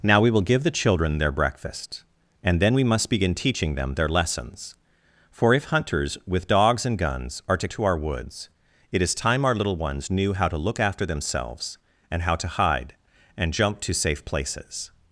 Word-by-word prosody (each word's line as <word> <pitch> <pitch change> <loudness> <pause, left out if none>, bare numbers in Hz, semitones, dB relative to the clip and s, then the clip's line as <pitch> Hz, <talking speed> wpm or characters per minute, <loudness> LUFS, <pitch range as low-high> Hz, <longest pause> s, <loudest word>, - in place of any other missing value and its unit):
"Now 105 0 +7
we 120 +2 +6
will 110 -2 +4
give 125 +8 +2
the 170 - +2
children 80 - +2
their 75 -1 +2
breakfast, - - -4 0.4
and 85 -1 +3
then 105 +6 +5
we 135 +1 +4
must 110 -3 +2
begin 95 -7 +1
teaching 85 - -1
them 70 0 -4
their 80 +1 0
lessons. 85 +1 -2 0.6
For 115 0 +4
if 140 +4 +2
hunters, 70 - -1
with 90 0 -3
dogs 110 +4 +5
and 120 -3 -1
guns, 65 -8 -4
are - - +3
to - - -4
to - - -5
our 95 -4 +3
woods, 75 -1 -7 0.4
it 95 - +1
is 90 0 +3
time 125 +4 +2
our 125 -3 +4
little 100 -2 -1
ones 70 -3 -5
knew 95 +1 +1
how 95 -2 +1
to 85 -3 -4
look 110 +10 -3
after 100 -3 0
themselves, 75 -4 -5 0.3
and 85 +1 -3
how 85 -1 +2
to 90 - -5
hide, - - 0 0.4
and 85 -4 -2
jump 105 -1 +1
to - - -2
safe - - 0
places." - - -6
95 Hz, 200 wpm, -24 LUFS, 80-110 Hz, 0.6 s, Now